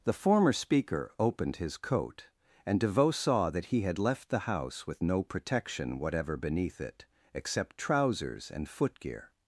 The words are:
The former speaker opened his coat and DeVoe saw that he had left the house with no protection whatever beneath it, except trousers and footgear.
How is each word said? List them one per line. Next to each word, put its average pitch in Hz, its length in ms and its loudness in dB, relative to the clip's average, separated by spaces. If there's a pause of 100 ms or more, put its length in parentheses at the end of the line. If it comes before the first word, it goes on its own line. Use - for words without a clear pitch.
The 113 100 2
former 196 380 6
speaker 90 680 0
opened 98 380 0
his 80 200 -6
coat - 520 -4 (360)
and 101 140 2
DeVoe 117 320 4
saw 110 380 2
that 85 160 -4
he 123 160 0
had 92 180 -2
left 117 300 -2
the 120 160 -2
house 78 420 -4
with - 160 -4
no 92 220 2
protection 80 760 -4
whatever 78 380 -2
beneath 80 440 -2
it, - 240 -10 (280)
except - 440 -4
trousers 120 720 0
and 78 180 -4
footgear. - 640 -4 (160)